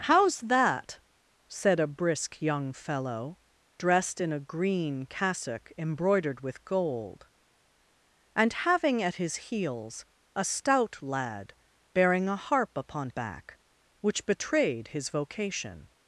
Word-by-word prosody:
"How's 355 Hz, +2 st, +7 dB
that?" 250 Hz, +2 st, +3 dB, 0.5 s
said 195 Hz, -5 st, +3 dB
a 155 Hz, -, +4 dB
brisk 150 Hz, +1 st, -2 dB
young 145 Hz, -4 st, -1 dB
fellow, 130 Hz, +1 st, -5 dB, 0.4 s
dressed 180 Hz, +1 st, +3 dB
in 165 Hz, -3 st, 0 dB
a 150 Hz, -, -3 dB
green 160 Hz, -3 st, -2 dB
cassock 155 Hz, -, -3 dB
embroidered 160 Hz, -3 st, +1 dB
with 130 Hz, -2 st, -9 dB
gold, 150 Hz, -, -3 dB, 1.1 s
and 225 Hz, +1 st, +4 dB
having 330 Hz, -9 st, +3 dB
at 175 Hz, -1 st, 0 dB
his 175 Hz, +6 st, -4 dB
heels 125 Hz, -, -5 dB, 0.3 s
a 195 Hz, -, +1 dB
stout 255 Hz, -, +2 dB
lad 130 Hz, -8 st, -5 dB, 0.4 s
bearing 185 Hz, +1 st, +5 dB
a 200 Hz, -1 st, -2 dB
harp 260 Hz, -, +1 dB
upon 140 Hz, -1 st, -6 dB
back, 120 Hz, -, -9 dB, 0.4 s
which 210 Hz, 0 st, 0 dB
betrayed 205 Hz, -, +1 dB
his 145 Hz, -3 st, -5 dB
vocation. 145 Hz, -, -4 dB
170 Hz, 120 wpm, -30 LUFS, 135-200 Hz, 1.1 s, How's